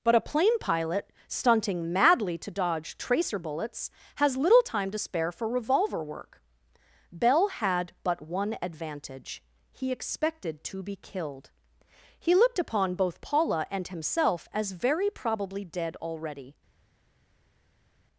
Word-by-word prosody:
But 235 0 +6
a 230 - +7
plane 390 +11 +3
pilot, 165 - -1 0.2
stunting 200 -8 +2
madly 205 - +6
to - - -8
dodge 175 -4 -2
tracer 245 -4 +1
bullets, 170 +7 -5 0.2
has 285 -2 +3
little 425 - +8
time 205 - -2
to 215 - -4
spare 170 -4 -2
for 220 +6 -4
revolver 250 - +1
work. 150 -1 -11 0.7
Bell 255 - +4
had 185 - -1
but 175 -3 -1
one 195 +7 -3
advantage. 150 -6 -8 0.3
He 260 0 -4
expected 280 - -3
to 190 0 -6
be 200 +1 -7
killed. 150 -9 -8 0.7
He 345 - +3
looked 475 +3 +5
upon 195 - 0
both 185 -2 -1
Paula 290 - +1
and 190 -2 -4
himself 175 - 0
as 210 -2 -2
very 295 - +1
probably 200 - -3
dead 170 -2 -5
already. 155 -4 -8
195 Hz, 130 wpm, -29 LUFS, 165-255 Hz, 0.7 s, little